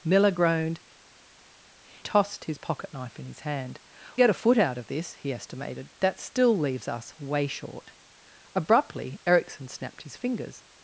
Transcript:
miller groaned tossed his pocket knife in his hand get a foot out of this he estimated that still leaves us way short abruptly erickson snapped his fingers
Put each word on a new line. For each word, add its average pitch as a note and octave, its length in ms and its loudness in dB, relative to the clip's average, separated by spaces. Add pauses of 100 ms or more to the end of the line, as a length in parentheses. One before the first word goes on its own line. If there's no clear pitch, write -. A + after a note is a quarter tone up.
miller G3 280 6
groaned E3 480 0 (1200)
tossed - 460 0
his D#3 120 -4
pocket - 360 -8
knife B2+ 260 -10
in C3 60 -12
his B2+ 160 -14
hand C3+ 380 -6 (360)
get B3 140 6
a G3 40 4
foot A#3+ 260 4
out C3 180 2
of B2 80 -10
this D#3 300 -6
he C#3 180 -6
estimated C3 560 -10 (120)
that F#3 180 2
still A#3+ 380 2
leaves C#3 320 -2
us A#2 320 -8
way C#3+ 260 0
short - 460 -10 (640)
abruptly F3 720 0
erickson F3 420 2
snapped - 320 -12
his - 160 -16
fingers F3 480 -6 (180)